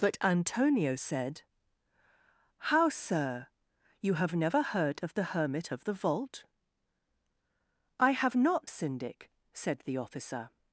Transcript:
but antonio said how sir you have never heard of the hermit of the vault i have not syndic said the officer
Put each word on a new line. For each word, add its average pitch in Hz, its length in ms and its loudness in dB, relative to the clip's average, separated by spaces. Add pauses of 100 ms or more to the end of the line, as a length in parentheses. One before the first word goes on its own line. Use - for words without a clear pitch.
but 202 180 2
antonio 180 760 2
said 135 480 -4 (1120)
how 320 320 4
sir 135 600 -4 (500)
you 196 160 0
have 165 180 0
never 175 300 2
heard 160 400 0
of 170 100 -8
the 196 120 0
hermit 156 460 -2
of 127 120 -6
the 214 100 -2
vault 190 520 -2 (1500)
i 262 140 6
have 254 240 0
not 294 360 2
syndic 131 600 -6 (220)
said - 340 -6
the 131 100 -4
officer 123 540 -8 (240)